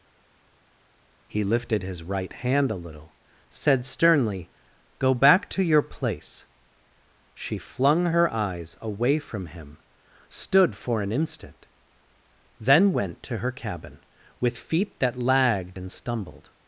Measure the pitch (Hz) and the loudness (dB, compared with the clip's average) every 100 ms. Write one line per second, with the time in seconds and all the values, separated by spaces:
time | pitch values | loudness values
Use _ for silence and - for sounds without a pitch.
0 | _ _ _ _ _ _ _ _ _ _ | _ _ _ _ _ _ _ _ _ _
1 | _ _ _ 107 98 117 - 107 95 87 | _ _ _ -4 0 0 0 -2 -2 -8
2 | 82 98 95 - 123 139 135 95 85 76 | -4 -4 -4 -6 0 0 0 -2 -8 -12
3 | 76 _ _ _ _ - 165 131 123 - | -16 _ _ _ _ -2 2 2 0 2
4 | 170 156 113 95 85 _ _ _ _ _ | 4 4 2 -2 -10 _ _ _ _ _
5 | 131 127 139 185 - - 180 151 - - | 0 4 6 6 2 -2 4 4 2 -4
6 | 127 82 - - - _ _ _ _ _ | -2 -2 -8 -14 -18 _ _ _ _ _
7 | _ _ _ - - 101 - - 135 160 | _ _ _ -14 -8 -6 -8 0 2 4
8 | 175 170 170 113 101 87 82 - 113 101 | 2 2 2 0 -2 -4 -8 -8 -8 0
9 | 120 151 - 107 87 87 73 76 _ _ | 0 0 -2 -8 -8 -10 -14 -18 _ _
10 | _ _ _ - - 190 165 98 - 113 | _ _ _ -8 2 4 4 0 -2 -2
11 | 101 117 160 - 76 - - _ _ _ | 0 -2 -2 -6 -12 -18 -20 _ _ _
12 | _ _ _ _ _ _ 107 147 202 143 | _ _ _ _ _ _ 4 6 6 2
13 | 95 82 - 113 120 123 110 87 73 71 | -2 -6 -6 -4 -4 -4 -6 -6 -10 -16
14 | _ _ _ _ 123 123 - 165 208 _ | _ _ _ _ -2 -2 -2 -2 -2 _
15 | 123 123 123 135 127 101 92 92 92 - | -2 0 2 2 2 0 -4 -8 -8 -6
16 | - 120 87 71 - _ | -4 -4 -6 -12 -20 _